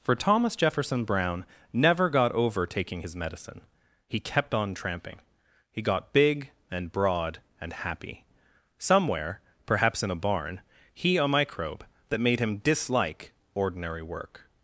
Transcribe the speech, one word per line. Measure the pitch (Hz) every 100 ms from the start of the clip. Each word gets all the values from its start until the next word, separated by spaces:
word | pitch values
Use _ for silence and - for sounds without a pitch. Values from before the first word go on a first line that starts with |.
For | -
Thomas | 123 - 214 240
Jefferson | - 160 - 139 127
Brown | 113 98 90 87 - - _
never | 117 156 170 180
got | 139 120
over | - 117 98
taking | 87 104 92 90
his | 85 87
medicine. | 82 - - - - _ _ _ _
He | 113
kept | - - -
on | 113 104
tramping. | 92 92 85 - - _ _ _ _ _
He | -
got | 110 95 -
big | 139 147 147 135 _ _
and | 90 87
broad | 98 98 87 82 78 _ _
and | 87
happy. | - 90 82 - - _ _ _ _ _ _
Somewhere, | - 196 165 82 78 90 _ _
perhaps | - 107 113 -
in | 101
a |
barn, | 87 101 92 76 92 _ _ _
he | - 180 180
a | 143
microbe | 143 143 - 80 78 - _ _
that | 110
made | 120 120
him | 113 104
dislike | 147 156 - 123 85 - - _ _
ordinary | 101 95 90 85 82
work. | 80 82 - - - _